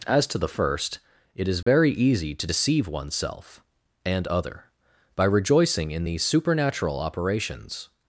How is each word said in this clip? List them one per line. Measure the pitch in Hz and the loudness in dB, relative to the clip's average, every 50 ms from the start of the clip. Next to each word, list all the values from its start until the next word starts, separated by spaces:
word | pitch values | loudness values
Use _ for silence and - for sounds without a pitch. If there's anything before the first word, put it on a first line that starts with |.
| - | -2
As | - 123 143 143 | 2 2 2 2
to | - - | 0 -2
the | - 82 | -4 -4
first, | 78 - - 85 69 71 73 - - - - _ _ _ _ _ _ _ | -2 -2 -2 -2 0 -2 -4 -6 -8 -8 -12 _ _ _ _ _ _ _
it | - 92 | -4 -2
is | 92 92 87 | -2 -2 0
very | 87 120 131 156 165 147 | 2 4 4 4 4 2
easy | 73 - 123 135 131 95 80 76 73 | 2 2 2 2 2 2 -2 -6 -6
to | - - | -8 -6
deceive | 82 76 - - 135 156 156 117 | -4 -4 -2 0 0 0 0 0
oneself | 90 73 71 71 73 - - - 69 - - - - - - _ _ _ _ _ _ _ _ _ | -2 -6 -8 -6 -6 -6 -6 -6 -6 -8 -10 -18 -20 -20 -20 _ _ _ _ _ _ _ _ _
and | 90 92 95 85 | -2 -2 0 0
other, | 73 82 90 - 58 - - - _ _ _ _ _ _ _ _ _ _ | 0 0 0 0 -2 -10 -12 -18 _ _ _ _ _ _ _ _ _ _
by | - 92 | 2 2
rejoicing | 101 101 104 98 - 143 160 170 165 - - 78 78 | 4 4 2 4 6 6 6 6 4 2 -2 -4 -4
in | 76 82 85 | -4 -2 -2
these | 82 85 82 - | -2 -2 -2 -2
supernatural | - - 156 - 170 165 151 143 139 - - 98 80 71 65 | 2 0 2 2 2 0 2 0 0 0 -2 -2 -2 -2 -2
operations. | 78 80 - 90 87 92 101 113 - - 69 57 52 - - - - _ _ _ _ | -4 -4 -4 -2 0 0 0 0 -2 -6 -8 -12 -12 -14 -14 -14 -14 _ _ _ _